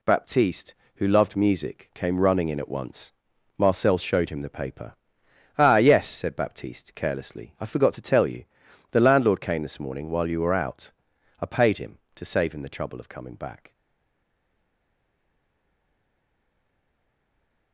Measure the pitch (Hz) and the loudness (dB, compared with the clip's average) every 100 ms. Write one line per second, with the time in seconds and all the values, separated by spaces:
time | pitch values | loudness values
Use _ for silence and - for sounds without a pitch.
0 | - 101 - 131 101 - - _ _ _ | 2 2 2 0 0 -2 -12 _ _ _
1 | 98 104 101 98 104 92 67 - - - | 2 4 4 2 2 2 -4 -12 -20 -6
2 | 90 90 95 92 80 73 - 69 64 - | -2 2 4 4 0 -4 -6 -8 -8 -14
3 | - _ _ _ _ - 98 92 110 92 | -18 _ _ _ _ 2 2 4 2 2
4 | - 92 85 76 71 - 67 - 57 - | 0 -2 -2 -6 -10 -8 -10 -10 -18 -18
5 | _ _ _ _ _ - 143 110 131 117 | _ _ _ _ _ 2 4 6 6 6
6 | - - 82 73 73 - 65 60 - - | 2 -6 -6 -6 -8 -8 -12 -14 -18 -6
7 | 78 67 - - 57 _ 110 143 135 - | -4 -4 -10 -16 -18 _ -8 0 0 0
8 | - 127 80 62 - _ _ _ _ 120 | 0 2 2 -4 -16 _ _ _ _ 4
9 | 123 139 113 92 - 82 76 - 69 67 | 4 4 2 0 -2 -4 -6 -8 -10 -8
10 | 78 82 85 82 85 92 67 - - _ | -6 -4 -2 -2 0 0 -2 -8 -20 _
11 | _ _ _ _ 85 - 120 95 57 - | _ _ _ _ -6 2 2 2 -8 -16
12 | _ - - 98 85 76 69 - 73 64 | _ -14 -4 -2 -2 -4 -12 -10 -10 -10
13 | - 69 64 58 69 55 _ _ _ _ | -16 -16 -16 -12 -14 -14 _ _ _ _
14 | _ _ _ _ _ _ _ _ _ _ | _ _ _ _ _ _ _ _ _ _
15 | _ _ _ _ _ _ _ _ _ _ | _ _ _ _ _ _ _ _ _ _
16 | _ _ _ _ _ _ _ _ _ _ | _ _ _ _ _ _ _ _ _ _
17 | _ _ _ _ _ _ _ | _ _ _ _ _ _ _